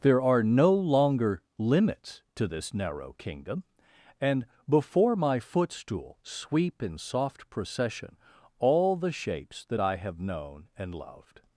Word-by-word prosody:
There 135 -2 +6
are 130 -2 +5
no 130 +12 +6
longer 135 - +3 0.2
limits 150 - +1
to - - -2
this - - -7
narrow - - -6
kingdom, 75 - -8 0.5
and 135 -3 +1 0.2
before 180 - +4
my 140 - +1
footstool 175 - -4
sweep 165 +1 -2
in 90 -9 -6
soft 135 - -4
procession - - -5 0.4
all 185 +4 +4
the 180 0 -2
shapes - - -7
that 115 - -1
I 95 -1 +1
have 90 -2 -9
known 75 -6 -8
and 90 -3 -9
loved. 85 - -16
135 Hz, 135 wpm, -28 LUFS, -, 0.5 s, There